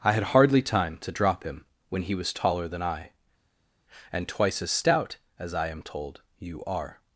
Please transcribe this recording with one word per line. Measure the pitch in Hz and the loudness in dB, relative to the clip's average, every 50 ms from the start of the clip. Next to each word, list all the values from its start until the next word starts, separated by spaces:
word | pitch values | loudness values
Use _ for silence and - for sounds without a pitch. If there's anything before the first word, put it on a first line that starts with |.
| - | 4
I | 107 107 | 4 2
had | 110 98 | 2 0
hardly | - - 135 135 139 139 135 127 | 6 8 8 8 8 6 4 4
time | - - 98 87 80 80 - | 4 0 0 0 0 -6 -8
to | - - | -10 -10
drop | 85 - 104 98 90 - - | -2 2 2 2 2 0 -6
him | 82 71 - - _ _ _ _ _ | -10 -10 -10 -16 _ _ _ _ _
when | 95 95 90 | -4 -4 -2
he | 92 98 | -2 -2
was | 90 87 - - | -2 -2 -4 -4
taller | - - 98 87 87 87 | 0 0 2 2 0 -2
than | 82 87 87 | -6 -6 -4
I, | 87 87 82 78 80 - _ _ _ _ _ _ _ _ _ _ _ _ _ _ _ _ - - - - | -4 -4 -4 -6 -10 -16 _ _ _ _ _ _ _ _ _ _ _ _ _ _ _ _ -20 -20 -16 -8
and | - 87 90 - | -6 -6 -6 -6
twice | - - 104 98 - - | 0 2 2 2 2 -2
as | - - | -6 -4
stout | - - - 160 160 160 110 - - _ _ _ _ _ | -4 2 2 2 2 2 0 -6 -12 _ _ _ _ _
as | 92 87 87 | -10 -6 -4
I | 82 80 80 | -2 -4 -4
am | 80 76 | -6 -10
told | - - - 76 73 71 - - _ _ _ _ | -12 -10 -8 -8 -8 -8 -12 -16 _ _ _ _
you | 92 87 82 - - | -12 -10 -10 -10 -6
are. | - 95 85 73 - - _ _ _ _ | -6 -4 -4 -6 -8 -12 _ _ _ _